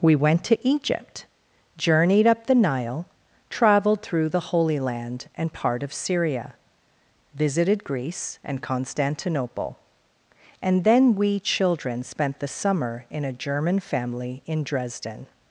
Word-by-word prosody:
We 160 Hz, -1 st, +8 dB
went 150 Hz, +4 st, +3 dB
to 230 Hz, -, +4 dB
Egypt, 285 Hz, +2 st, -1 dB, 0.5 s
journeyed 175 Hz, +6 st, +5 dB
up 230 Hz, 0 st, +4 dB
the 260 Hz, -, +5 dB
Nile, 150 Hz, -, +1 dB, 0.4 s
traveled 210 Hz, -2 st, +4 dB
through 165 Hz, -7 st, -1 dB
the 180 Hz, +1 st, -2 dB
Holy 165 Hz, -3 st, +2 dB
Land 125 Hz, -1 st, -5 dB
and 165 Hz, -1 st, -3 dB
part 120 Hz, +3 st, -2 dB
of 140 Hz, -1 st, -7 dB
Syria, 165 Hz, -9 st, -2 dB, 0.8 s
visited 170 Hz, +8 st, +1 dB
Greece 140 Hz, +5 st, -5 dB
and 135 Hz, -2 st, -6 dB
Constantinople; 140 Hz, +1 st, -3 dB, 0.8 s
and 185 Hz, -1 st, +1 dB
then 245 Hz, +2 st, +7 dB
we 205 Hz, 0 st, +1 dB
children 170 Hz, -11 st, 0 dB
spent 140 Hz, +2 st, -4 dB
the 140 Hz, -, -4 dB
summer 125 Hz, -9 st, -2 dB
in 150 Hz, -1 st, -5 dB
a 135 Hz, -1 st, -4 dB
German 145 Hz, +8 st, -1 dB
family 125 Hz, -5 st, -5 dB
in 155 Hz, -1 st, -2 dB
Dresden. 125 Hz, -5 st, -6 dB
155 Hz, 130 wpm, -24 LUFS, 130-190 Hz, 0.8 s, We